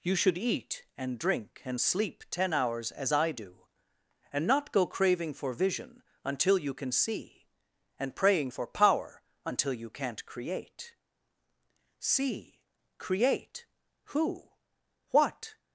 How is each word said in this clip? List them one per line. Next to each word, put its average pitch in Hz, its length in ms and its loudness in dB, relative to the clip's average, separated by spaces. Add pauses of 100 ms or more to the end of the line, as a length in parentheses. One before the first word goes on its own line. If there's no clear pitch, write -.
You 180 120 2
should 175 220 2
eat 196 480 -4 (120)
and 127 220 -4
drink, 151 440 -2
and 127 180 -4
sleep - 500 -2
ten 180 240 -2
hours 117 380 0
as 135 200 -4
I 156 200 2
do, 104 360 -12 (640)
and 151 160 0
not 277 240 2
go 190 140 4
craving 175 480 0
for 131 200 -4
vision 127 500 -4 (200)
until 160 340 2
you 143 160 -2
can 131 180 -4
see, - 560 -4 (500)
and 135 180 -6
praying 175 360 4
for 120 180 -6
power 160 560 2 (200)
until 131 300 -2
you 113 160 -8
can't 120 360 -6
create." - 680 -8 (1000)
"See! - 640 -2 (360)
Create! 202 680 0 (400)
Who? 254 460 -4 (580)
What?" - 460 2 (180)